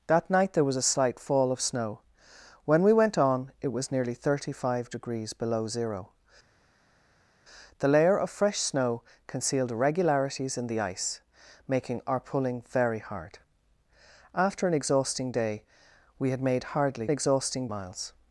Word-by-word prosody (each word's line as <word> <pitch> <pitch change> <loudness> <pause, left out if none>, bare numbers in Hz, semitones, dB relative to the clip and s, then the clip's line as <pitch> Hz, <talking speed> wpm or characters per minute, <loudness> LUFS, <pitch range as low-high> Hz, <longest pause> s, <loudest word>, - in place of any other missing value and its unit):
That 165 +1 +3
night 190 0 +3
there 155 -3 +4
was 135 -1 0
a 130 - -2
slight 125 -1 +3
fall 135 -3 +2
of 130 - -3
snow. 115 -5 -2 0.6
When 155 +4 +5
we 210 +2 +8
went 220 -3 +4
on 135 -2 +2
it 145 - -2
was 130 +1 -4
nearly 130 -2 -1
thirty 145 +3 -2
five 125 -3 -3
degrees 115 -2 -7
below 115 -2 -3
zero. 110 -4 -5 1.7
The 140 - +1
layer 160 +8 +6
of 180 - -1
fresh 205 +1 0
snow 120 -4 0 0.2
concealed 130 -1 -1
irregularities 140 0 +1
in 120 - -4
the 115 -2 -3
ice, 95 -3 -3 0.5
making 125 -3 -2
our 130 -2 0
pulling 125 -2 -3
very 120 -2 0
hard. 100 -6 -12 1.0
After 190 +2 +1
an 175 - +2
exhausting 135 -2 +1
day 110 -3 -2 0.6
we 135 -1 0
had 130 0 -4
made 125 -1 -1
hardly 135 -6 0
exhausting 135 -2 +1
miles. 100 -4 -8
130 Hz, 150 wpm, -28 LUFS, 120-145 Hz, 1.7 s, we